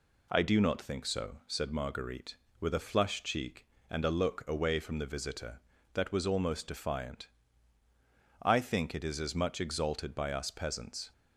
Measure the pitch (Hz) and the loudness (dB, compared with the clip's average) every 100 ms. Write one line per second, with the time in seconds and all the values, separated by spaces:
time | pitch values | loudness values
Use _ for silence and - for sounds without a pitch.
0 | _ _ _ 90 87 107 95 - - 69 | _ _ _ 2 6 6 6 4 -4 -6
1 | - - 50 - - - 71 76 71 69 | -4 -4 -6 -10 -8 -4 -2 0 -2 -4
2 | 62 64 - - _ _ 80 82 - 107 | -6 -8 -12 -18 _ _ 0 0 2 4
3 | 98 - - 80 62 - _ _ _ 82 | 4 0 -4 -4 -4 -10 _ _ _ 0
4 | 80 85 90 - - 76 80 80 - 78 | 2 4 2 2 -4 0 2 2 0 -4
5 | 71 73 69 - 58 64 _ _ _ - | -2 -4 -4 -6 -10 -12 _ _ _ -2
6 | 95 98 95 95 87 76 - 76 - 67 | 0 2 2 2 2 0 -6 -6 -2 -2
7 | 62 - - _ _ _ _ _ _ _ | -4 -10 -16 _ _ _ _ _ _ _
8 | _ _ _ _ - 120 123 101 - 82 | _ _ _ _ 4 4 4 0 0 -2
9 | 82 73 76 82 87 - 85 78 76 76 | -4 -2 -2 0 0 -2 -4 0 0 0
10 | 76 71 71 69 69 - 78 62 58 - | -6 -4 -4 -4 -6 -6 -6 -6 -8 -12
11 | - _ _ | -12 _ _